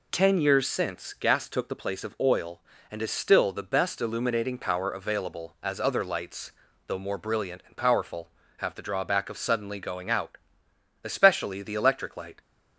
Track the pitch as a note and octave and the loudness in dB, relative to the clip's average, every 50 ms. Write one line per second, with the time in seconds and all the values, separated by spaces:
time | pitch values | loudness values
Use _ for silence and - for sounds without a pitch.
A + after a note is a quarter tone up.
0 | _ _ - - F#3+ G3 G3 F#3 D3 D3 C#3 C3+ B2+ - - - F3 G#2 F#2 - | _ _ 0 2 4 4 4 4 6 6 6 4 4 0 -2 -2 -2 -2 -2 -8
1 | - - - _ - A2+ B2+ C#3+ - - - C3+ A#2+ _ C3 - - G#2 F#2+ F#2 | -14 -16 -10 _ 2 2 2 2 0 -4 -4 -4 -4 _ -8 -4 -4 -6 -6 -4
2 | - G#2 F#2+ _ C3+ C3+ A#2+ G2 E2+ E2+ F2 _ _ _ - - _ _ A2 A2 | -8 -10 -4 _ 2 2 4 2 0 -6 -10 _ _ _ -20 -20 _ _ -6 -6
3 | A2+ G#2+ - - - - G3 F3 A2+ G2 F2+ G2+ G2 - - C#3 F3 F#3 - - | -4 -4 -4 -8 4 6 6 6 6 4 0 -4 -4 0 0 0 0 0 -2 -4
4 | B2 A2+ A2+ A#2 B2 B2+ A#2 A#2 A2+ C3 B2+ B2 - G2+ F2 F2+ F#2 G2 - G2 | -2 -2 0 0 0 0 0 0 0 -2 -4 -4 -2 -2 0 0 0 -2 -4 -4
5 | F#2+ G#2+ G#2+ G#2 F#2+ F2+ E2+ E2+ E2 E2 _ _ - G2 G2 F#2+ G#2+ C#3 B2+ A#2+ | -4 -2 -2 -2 -2 -4 -6 -8 -10 -10 _ _ -6 -6 -4 0 0 0 0 0
6 | G2 F2+ F2 E2+ F2+ F2 - - - - _ _ _ _ _ _ _ - G2 F#2+ | -2 -2 -4 -6 -6 -8 -12 -14 -14 -14 _ _ _ _ _ _ _ -6 -6 -4
7 | G2 G2 G2+ F#2 - A2 A2+ A2 G#2 F2+ F2 F#2 _ - - - B2 B2+ B2 G#2 | -4 -4 -6 -4 -2 -2 -2 -2 -2 -4 -8 -12 _ -18 -10 0 2 4 4 4
8 | F#2 - - E2+ E2 _ _ _ _ _ _ - G2+ F2+ - - F2+ G#2 G2+ F#2+ | 0 -4 -8 -10 -10 _ _ _ _ _ _ -6 -6 -6 -6 -6 -6 -4 -2 -2
9 | F#2+ F2 G2+ G2 - - G#2+ - - - A#2 A2 G#2 G2+ G#2 G2+ F#2 F#2+ F#2 F#2 | -2 0 0 -2 -2 -4 -10 -8 0 0 0 0 0 -8 -8 -6 -6 -8 -8 -6
10 | F2+ G2+ A2+ G#2 E2+ - - _ _ _ _ _ _ _ _ _ _ _ _ _ | -4 -2 -2 -2 -2 -6 -12 _ _ _ _ _ _ _ _ _ _ _ _ _
11 | - A#2 - - - G3 F3 - - G#2 F#2+ G2 G2+ A2 G#2 G#2+ A2 C3 C3 - | -10 -10 2 6 6 6 6 6 -4 -4 -4 -6 -6 -4 -2 4 4 4 2 2
12 | - E2+ - F2+ E2+ F2 - - _ _ _ _ _ _ _ | -8 -8 -8 -10 -12 -12 -16 -20 _ _ _ _ _ _ _